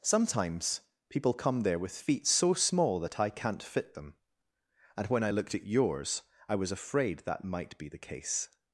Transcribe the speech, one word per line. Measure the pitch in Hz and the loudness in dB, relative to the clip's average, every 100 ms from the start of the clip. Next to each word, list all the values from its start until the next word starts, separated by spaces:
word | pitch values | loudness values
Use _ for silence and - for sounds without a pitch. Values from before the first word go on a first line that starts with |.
"Sometimes | - 214 226 117 87 85 - - _ _ _ | 4 2 4 2 0 -2 -4 -4 _ _ _
people | 143 127 | 0 2
come | 120 139 127 | 2 0 2
there | 101 87 | 2 0
with | 92 | -2
feet | - - 139 | -4 -2 0
so | - - 175 | 2 4 4
small | 180 - 180 151 92 | 4 2 4 2 2
that | 85 - | -2 0
I | 107 | -2
can't | - 113 101 | 0 -4 -4
fit | - 135 - | -2 -4 -4
them. | - 73 - _ _ _ _ _ _ - - | -12 -14 -18 _ _ _ _ _ _ -12 -6
And | 98 | 0
when | 120 | 2
I | 107 | 2
looked | 104 98 | 0 -2
at | 107 98 | -6 0
yours | 117 113 69 69 - _ _ - | 2 2 0 -4 -6 _ _ -4
I | 104 | -2
was | 92 | -2
afraid | 95 - 143 123 78 | -4 -2 0 0 -4
that | - - | -6 -6
might | 95 90 78 - | -4 -6 -6 -10
be | 73 | -12
the | - | -12
case." | - 65 - - - _ _ | -12 -12 -6 -6 -6 _ _